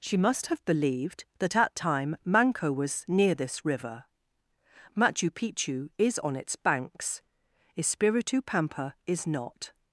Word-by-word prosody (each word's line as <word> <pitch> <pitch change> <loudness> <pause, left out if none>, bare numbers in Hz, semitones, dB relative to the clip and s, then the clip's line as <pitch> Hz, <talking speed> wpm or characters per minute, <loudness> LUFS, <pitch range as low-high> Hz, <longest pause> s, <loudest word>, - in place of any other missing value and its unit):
She 200 - -1
must 230 +8 +3
have 335 -3 -3
believed 150 -1 0
that 190 +2 -1
at 230 0 +5
time 150 -1 -1
Manco 215 - +4
was 140 +1 -2
near 190 +1 +5
this 135 0 -5
river. 125 -6 -4 0.9
Machu 210 -6 +3
Picchu 145 - -4
is 225 +3 +3
on 150 -3 -3
its 130 - -5
banks. 130 -3 -1 0.5
Espiritu 215 - +2
Pampa 155 - -3
is 175 -2 -1
not. 150 -7 -5
165 Hz, 135 wpm, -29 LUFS, 140-215 Hz, 0.9 s, at